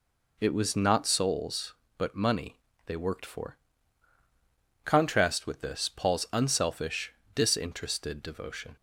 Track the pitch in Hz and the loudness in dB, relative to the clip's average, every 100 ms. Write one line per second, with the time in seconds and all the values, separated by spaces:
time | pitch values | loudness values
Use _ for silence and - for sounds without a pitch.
0 | _ _ _ _ 104 85 107 101 101 110 | _ _ _ _ 0 2 0 2 4 4
1 | - - 95 73 73 - - _ _ - | 4 2 2 0 -4 -8 -8 _ _ -6
2 | 92 - 110 104 - - _ _ - 82 | -4 0 0 0 -4 -16 _ _ -8 -4
3 | 92 92 - - - - _ _ _ _ | -4 -6 -10 -10 -10 -12 _ _ _ _
4 | _ _ _ _ _ _ _ _ - 151 | _ _ _ _ _ _ _ _ 4 4
5 | 156 - 87 - - 76 67 69 - - | 6 4 4 2 -6 -6 -6 -4 -6 0
6 | 95 87 - 113 135 - 85 - 80 - | 0 0 0 0 2 2 0 -2 -6 -4
7 | - _ _ - 110 - 87 - - - | -8 _ _ 0 2 2 -2 -8 -6 -6
8 | 76 76 80 78 92 - - 80 | -6 -8 -10 -10 -10 -10 -12 -16